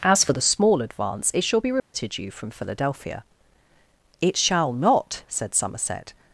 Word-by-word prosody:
As 190 +1 +7
for 140 - +1
the 130 -2 0
small 205 - +4
advance, 105 -2 -2
it 180 - 0
shall 225 +5 +2
be 255 +3 -3
remitted 255 - -5
you 95 +2 -10
from 110 +3 -12
Philadelphia.' 140 +3 -6 1.0
'It 180 +2 +1
shall 165 -8 +3
not,' 120 - +1
said - - -5
Somerset. - - -2
145 Hz, 160 wpm, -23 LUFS, 115-195 Hz, 1.0 s, As